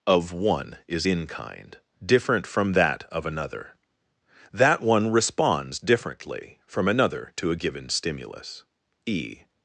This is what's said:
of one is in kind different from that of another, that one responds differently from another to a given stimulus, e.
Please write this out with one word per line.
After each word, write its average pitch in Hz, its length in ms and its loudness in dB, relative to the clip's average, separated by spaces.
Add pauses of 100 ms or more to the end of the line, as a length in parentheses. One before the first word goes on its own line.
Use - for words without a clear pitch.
of 87 260 4
one 87 440 -2 (100)
is 82 180 -4
in 87 240 0
kind 50 500 -14 (280)
different 120 420 2
from 101 260 0
that 85 380 2
of 82 160 -6
another, 76 480 -8 (800)
that 139 280 4
one 110 300 4
responds 95 680 2
differently - 880 -4
from 95 240 -2
another 107 480 0
to 85 140 -2
a 85 60 0
given 69 340 -6
stimulus, 62 760 -8 (420)
e. 71 400 -6 (180)